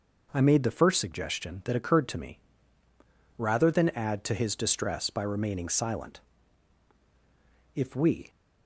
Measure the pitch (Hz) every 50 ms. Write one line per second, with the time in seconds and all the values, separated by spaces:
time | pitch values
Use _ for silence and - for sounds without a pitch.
0 | _ _ _ _ _ _ - 139 131 143 151 147 127 113 - - 165 185 - -
1 | - 92 - 95 82 73 - - - 85 85 98 - - 123 123 - - 165 160
2 | 139 - - 87 69 67 - _ _ _ _ _ _ _ _ _ _ _ _ _
3 | - _ _ _ _ _ _ - 117 107 110 120 147 165 160 180 165 170 - 120
4 | 110 107 107 101 _ - 117 92 120 107 - - 113 104 - - 110 104 85 -
5 | - - _ 107 101 104 101 104 107 104 98 90 87 85 - - 117 113 110 80
6 | 62 58 - - _ _ _ _ _ _ _ _ _ _ _ _ _ _ _ _
7 | _ _ _ _ _ _ _ _ _ _ _ _ _ _ _ 151 127 - - 127
8 | 156 170 104 - - - _ _ _ _ _ _ _